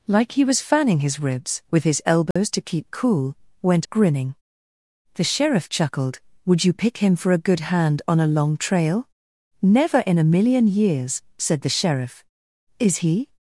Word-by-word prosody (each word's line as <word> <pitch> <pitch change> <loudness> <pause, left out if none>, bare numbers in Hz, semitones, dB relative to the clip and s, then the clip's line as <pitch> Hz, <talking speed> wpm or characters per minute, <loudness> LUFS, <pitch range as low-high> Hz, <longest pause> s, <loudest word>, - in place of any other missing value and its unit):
"Like 215 +3 +1
he 280 - +3
was 265 -3 +2
fanning 295 - +2
his 140 +1 -2
ribs 130 -3 -4
with 165 -3 +2
his 155 -4 +1
elbows 170 +5 +1
to 195 - -2
keep 165 -6 -7
cool?" 145 - -1 0.3
went 180 -3 +1
grinning. 145 -11 0 0.8
The - - -2
sheriff 270 - +1
chuckled. 135 -5 -3 0.3
"Would 180 -2 +3
you 180 - +4
pick 225 +8 -3
him 195 -3 +3
for 185 +1 0
a 180 - +3
good 180 0 0
hand 155 -2 0
on 165 -1 +2
a 160 - +2
long 150 0 0
trail?" 185 - -1 0.6
"Never 270 - +4
in 185 -5 +1
a 160 - +3
million 220 +9 +4
years," 170 -11 0 0.2
said 155 -5 -1
the 140 - -2
sheriff. 135 -5 -2 0.6
"Is 200 -9 +2
he?" 175 - -2
175 Hz, 175 wpm, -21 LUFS, 150-210 Hz, 0.8 s, you